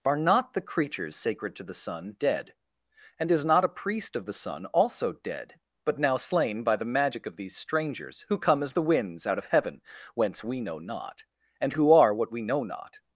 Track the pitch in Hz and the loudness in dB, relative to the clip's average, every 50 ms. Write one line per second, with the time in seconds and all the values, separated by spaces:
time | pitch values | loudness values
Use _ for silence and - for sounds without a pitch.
0 | _ 135 147 147 156 165 196 247 247 - - - - - - 175 151 143 - - | _ 0 0 2 4 4 4 4 2 0 -6 -6 -6 -2 0 0 0 0 -2 -6
1 | 87 76 78 - - 117 107 - 107 98 - - 98 87 90 - - 107 87 82 | -6 -6 -6 -2 -2 -2 -2 -2 -6 -8 -8 -10 -12 -8 -8 -6 -6 -6 -6 -8
2 | 87 101 107 _ 143 139 104 69 - - _ _ _ _ _ _ _ _ _ _ | -10 -12 -8 _ 0 0 0 -2 -4 -12 _ _ _ _ _ _ _ _ _ _
3 | - - _ _ 160 165 175 151 143 160 156 180 185 175 - - - 196 214 220 | -20 -20 _ _ 0 2 2 2 4 4 4 4 4 0 -4 -6 -6 -4 -4 -4
4 | - - - 120 95 101 101 - - 101 73 76 90 - - 170 208 240 - - | -6 -6 -8 -8 -6 -4 -6 -4 -4 -6 -6 -8 -10 0 2 2 2 2 0 -4
5 | 127 98 80 _ - 95 80 67 60 - - _ _ _ _ _ _ - - 131 | -4 -4 -4 _ -8 -8 -8 -8 -10 -14 -18 _ _ _ _ _ _ -4 -2 0
6 | 151 135 131 123 - - 180 175 147 113 107 113 117 113 110 101 110 117 123 139 | 0 0 0 0 -2 0 2 2 2 0 -2 -2 0 0 0 0 0 -2 0 0
7 | 143 139 123 117 - 107 90 - 98 92 - - - - - 156 160 151 127 - | 0 0 -2 -4 -10 -10 -10 -10 -10 -10 -8 -10 -6 -2 -2 -2 -2 -2 -6 -8
8 | 73 65 - - - _ 208 196 - 180 151 143 147 135 - 175 160 156 170 135 | -12 -12 -14 -18 -4 _ -4 0 2 2 2 2 0 -2 -2 0 2 2 2 2
9 | 107 92 85 85 - 107 98 98 - - - 156 - 90 73 - _ - - - | 2 -2 -8 -6 -2 -2 -2 -2 -2 2 2 2 2 0 -10 -10 _ -20 -20 -20
10 | - - _ 117 110 98 87 - - 113 131 131 117 90 80 78 82 98 117 80 | -20 -10 _ 0 0 0 0 -6 -8 -6 -6 -6 -6 -6 -8 -8 -8 -10 -8 -8
11 | 53 - - - - _ _ _ _ _ _ _ 131 139 135 156 151 147 160 165 | -10 -10 -14 -18 -20 _ _ _ _ _ _ _ -4 -2 2 4 8 8 10 10
12 | 131 107 104 110 113 - 113 120 110 104 131 147 123 95 - - - - - - | 10 8 6 2 0 -2 -2 -6 -4 -2 -2 -2 -2 -6 -8 -10 -12 -18 -20 -20
13 | _ _ _ | _ _ _